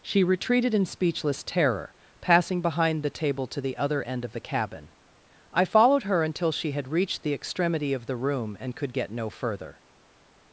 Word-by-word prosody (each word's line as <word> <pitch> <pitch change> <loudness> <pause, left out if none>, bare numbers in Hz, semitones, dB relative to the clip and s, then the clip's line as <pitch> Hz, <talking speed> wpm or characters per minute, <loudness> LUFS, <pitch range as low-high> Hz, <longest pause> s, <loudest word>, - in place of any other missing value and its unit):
She 200 -2 +3
retreated 240 +7 +2
in 200 -3 +3
speechless 160 -6 -1
terror, 140 - 0 0.3
passing 175 +1 +4
behind 165 -2 +1
the 145 - -1
table 140 -3 -2
to 140 +3 -6
the 135 -1 -4
other 145 0 0
end 125 0 -5
of 120 - -10
the - - -5
cabin. - - -5 0.6
I 180 - +5
followed 235 +8 +6
her 190 -5 +2
until 160 +1 -1
she 155 0 -2
had 140 -2 -4
reached 170 +6 0
the 150 -2 -1
extremity 160 -2 -1
of 125 -3 -5
the 130 - -3
room 120 -5 -3
and 125 -1 -7
could 140 -5 -5
get 125 -6 -3
no 115 -1 -4
further. 110 -2 -7
150 Hz, 190 wpm, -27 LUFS, 130-175 Hz, 0.6 s, followed